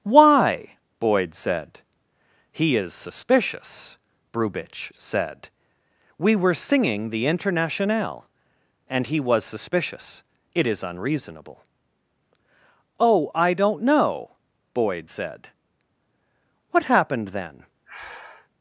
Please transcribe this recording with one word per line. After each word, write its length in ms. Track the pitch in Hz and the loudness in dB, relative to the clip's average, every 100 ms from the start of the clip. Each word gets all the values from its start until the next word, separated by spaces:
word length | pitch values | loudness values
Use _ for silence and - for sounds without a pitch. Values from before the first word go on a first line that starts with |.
"Why?" 720 | 202 269 302 285 139 82 - _ _ _ | 8 8 8 6 4 0 -8 _ _ _
Boyd 340 | 110 101 90 | 2 2 0
said. 480 | - 101 85 73 - _ _ _ _ _ _ _ | -4 -4 -4 -4 -20 _ _ _ _ _ _ _
"He 240 | - 160 | -2 0
is 180 | 117 90 | 2 -2
suspicious," 1040 | - 87 - - 254 - - - - - - _ _ _ | -8 -12 -14 2 2 2 -8 -14 -14 -16 -20 _ _ _
Brubitsch 600 | 113 110 85 85 - - _ | -4 -2 -4 -10 -14 -16 _
said. 520 | - 104 80 69 - _ _ _ _ _ _ - | -6 -4 -4 -8 -20 _ _ _ _ _ _ -2
"We 180 | 185 | 2
were 180 | 214 185 | 4 2
singing 560 | 170 - 285 180 104 110 | 0 0 2 2 -2 -4
the 160 | 110 | -2
Internationale, 1040 | 127 170 202 170 160 - 202 220 135 62 _ _ _ _ _ _ _ | 0 0 -2 -2 -2 -2 -2 -2 -4 -10 _ _ _ _ _ _ _
and 200 | 127 120 | -4 -2
he 120 | 156 | -2
was 240 | 127 113 | 2 0
suspicious. 800 | - 110 - 180 - - - - _ _ _ | 0 -10 -4 -4 -4 -10 -14 -16 _ _ _
It 140 | 175 131 | -2 -2
is 160 | 101 | -2
unreasonable." 840 | 92 87 113 151 - 78 78 - _ _ _ _ _ _ _ _ _ _ _ _ _ _ | -6 -6 -4 -4 -6 -16 -18 -20 _ _ _ _ _ _ _ _ _ _ _ _ _ _
"Oh, 320 | 233 202 147 | 4 4 2
I 220 | 160 175 | 0 0
don't 260 | 180 202 165 | 2 0 2
know," 540 | 240 294 139 76 57 _ _ _ _ | 2 2 2 -2 -10 _ _ _ _
Boyd 360 | - 110 87 80 | -2 -2 -2 -8
said. 420 | - 87 55 - _ _ _ _ _ _ _ _ _ _ _ _ | -10 -8 -10 -20 _ _ _ _ _ _ _ _ _ _ _ _
"What 140 | 349 | -2
happened 440 | 302 226 160 123 101 | 2 2 2 -4 -4
then?" 380 | 95 85 67 _ _ _ - - - - - _ _ | -8 -10 -14 _ _ _ -18 -18 -18 -20 -20 _ _